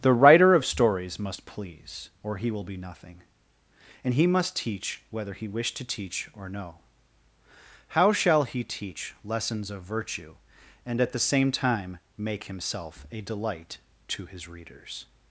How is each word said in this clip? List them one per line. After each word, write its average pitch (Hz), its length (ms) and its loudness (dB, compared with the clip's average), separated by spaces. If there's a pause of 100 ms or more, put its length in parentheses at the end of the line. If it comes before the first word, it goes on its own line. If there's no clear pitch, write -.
The 131 120 6
writer 165 420 10
of 147 100 4
stories 95 540 0
must 98 260 -6
please, - 640 -14 (140)
or 104 140 -6
he 110 120 -2
will 104 140 -4
be 95 140 -8
nothing. 90 400 -14 (880)
And 127 120 0
he 151 100 4
must 180 300 2
teach - 560 -6
whether 104 220 -6
he 107 140 -8
wish 110 280 -4
to - 80 -10
teach - 520 -8
or 98 140 -12
no. 92 260 -10 (1120)
How 185 220 4
shall 160 320 2
he 123 200 -4
teach - 600 -10
lessons 107 460 -6
of 101 140 -10
virtue 90 500 -8 (520)
and 120 140 -4
at 123 120 2
the 120 80 -4
same 135 320 2
time 98 480 -2 (180)
make 107 280 -6
himself 92 680 -10
a 110 100 -10
delight 104 560 -8 (300)
to - 180 -8
his 87 220 -16
readers? 85 580 -16 (240)